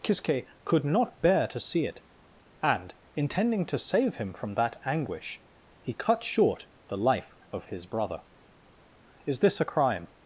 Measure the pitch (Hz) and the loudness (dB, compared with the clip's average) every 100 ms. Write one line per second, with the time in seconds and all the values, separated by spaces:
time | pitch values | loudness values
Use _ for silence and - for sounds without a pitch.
0 | - 196 - 135 - - - 165 139 185 | 0 0 0 -2 -4 -14 0 2 4 2
1 | 262 - 165 185 110 120 - 170 120 - | 2 2 2 4 2 -2 -2 0 -2 -6
2 | - - - - _ - 151 104 90 - | -20 -20 -20 -20 _ -2 0 0 -4 -20
3 | - - 147 - 233 220 170 127 - 196 | -10 -4 -2 0 0 0 -2 -2 0 0
4 | 254 - 101 92 107 101 117 - 131 156 | 0 -2 -8 -6 -6 0 -2 -2 -4 -2
5 | 135 80 - - - - - - - - | -2 -6 -10 -14 -20 -20 -20 -12 -10 -2
6 | - 233 - - 156 - - - - 98 | 0 0 0 4 4 2 -10 -20 -8 0
7 | 120 107 - - - 95 - 95 87 110 | 0 0 -4 -20 -10 -10 -8 -12 -6 -4
8 | 104 82 - - - - - - - - | -4 -6 -12 -20 -20 -20 -20 -20 -20 -20
9 | - - - 131 202 - 160 - 135 95 | -20 -10 -6 2 2 2 -2 2 2 0
10 | 87 - | -8 -18